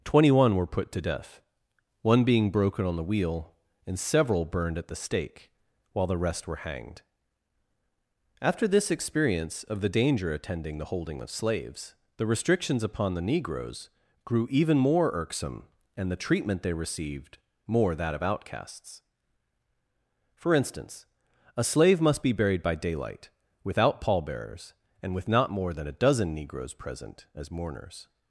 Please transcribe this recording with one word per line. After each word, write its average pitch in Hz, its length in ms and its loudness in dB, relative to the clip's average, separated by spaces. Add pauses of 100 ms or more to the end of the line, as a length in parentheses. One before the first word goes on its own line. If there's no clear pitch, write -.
Twenty 151 280 6
one 131 240 6
were 90 120 0
put - 240 -6
to 92 100 -6
death, - 400 -6 (600)
one 117 220 6
being 113 280 4
broken 98 340 2
on 87 120 0
the 82 60 -4
wheel 82 500 -2 (340)
and 92 100 -4
several 120 480 2
burned 82 320 -2
at 85 100 -8
the - 80 -10
stake, - 560 -8 (420)
while 95 140 -2
the 90 100 -2
rest 85 300 -4
were 80 100 -6
hanged. 62 440 -12 (1400)
After 185 260 0
this 202 240 2
experience 113 720 0
of 104 180 -6
the 104 80 0
danger 110 440 2
attending 78 440 -6
the 76 80 -6
holding 80 360 -6
of 57 100 -12
slaves, 85 640 -6 (220)
the 113 80 -2
restrictions 123 580 2
upon 101 300 -2
the 87 80 -2
negroes 82 680 -4 (360)
grew 117 260 0
even 156 260 4
more 143 360 4
irksome 73 540 -6 (280)
and 92 160 -4
the 90 40 0
treatment 104 480 -2
they 87 100 -2
received 76 640 -8 (300)
more 107 280 2
that 78 200 -4
of 76 80 -4
outcasts. - 800 -8 (1300)
For 170 200 2
instance, - 500 -2 (500)
a 120 80 0
slave 170 380 6
must 151 220 2
be 127 100 2
buried 98 300 2
by 85 120 0
daylight, 76 540 -6 (340)
without 110 380 2
pallbearers 73 720 -4 (280)
and 92 140 -4
with 92 120 -6
not 117 240 2
more 92 220 -2
than 76 140 -6
a 73 40 -6
dozen 110 420 2
negroes 71 400 -8
present - 640 -14
as 73 160 -10
mourners. 85 560 -10 (240)